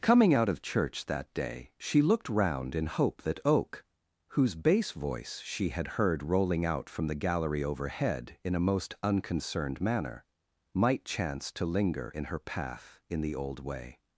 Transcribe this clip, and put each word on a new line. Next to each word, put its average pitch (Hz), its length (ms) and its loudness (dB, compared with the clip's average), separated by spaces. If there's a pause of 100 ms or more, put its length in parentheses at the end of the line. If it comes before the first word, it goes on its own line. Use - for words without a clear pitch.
Coming 226 320 8
out 117 160 6
of 85 140 -2
church - 420 0
that 69 300 -6
day 123 420 -6
she - 240 2
looked 175 260 2
round 80 460 0
in 80 140 0
hope - 340 0
that - 240 -2
Oak, 143 400 2 (440)
whose 120 260 2
bass 170 380 2
voice 67 520 -6
she - 240 -2
had 78 200 -4
heard 85 340 0
rolling 87 420 2
out 80 240 -2
from - 160 -4
the 76 80 -2
gallery 78 500 -2
overhead 71 800 -4
in 90 120 0
a 87 40 0
most 95 440 0
unconcerned 85 760 -2
manner, 85 460 -4 (480)
might 120 320 2
chance 71 460 -4
to - 160 -2
linger 85 480 0
in 76 100 -4
her 80 140 -6
path - 600 -8 (100)
in 80 120 -2
the 76 120 -2
old 69 240 -6
way. 65 400 -10 (180)